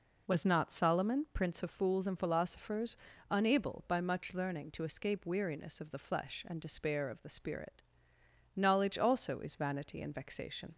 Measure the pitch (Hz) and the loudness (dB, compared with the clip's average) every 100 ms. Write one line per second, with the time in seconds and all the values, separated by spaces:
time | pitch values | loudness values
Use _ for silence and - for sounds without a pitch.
0 | _ _ - 175 190 170 - - 165 175 | _ _ 0 2 4 4 4 4 4 4
1 | 202 269 311 - 180 - 175 - 190 190 | 4 0 -2 0 0 0 -6 0 2 2
2 | 190 185 175 165 175 - - 214 233 - | 0 -2 2 2 2 -4 -4 -4 -4 -6
3 | - - - 202 220 277 - - - 175 | -14 -20 -2 2 4 4 2 -8 -2 0
4 | 180 180 - 180 185 165 147 - 160 - | 2 -2 -2 -4 -2 -4 -8 -6 -4 -2
5 | 202 202 170 185 190 151 170 - 156 139 | -2 -2 -2 -2 0 -4 -8 -10 -8 -10
6 | - 165 - - - 165 160 - 151 147 | -4 -4 -4 -12 -8 -6 -2 -2 0 0
7 | 139 - - - - 147 - - _ _ | -2 -6 -6 -6 -4 -6 -8 -14 _ _
8 | _ _ - _ _ - 196 196 196 - | _ _ -20 _ _ 2 4 6 4 4
9 | 233 254 - 127 - - 143 143 143 - | 4 4 0 -4 -6 -2 -2 -2 -6 -8
10 | 147 143 - - - - - | -6 -6 -8 -8 -6 -8 -10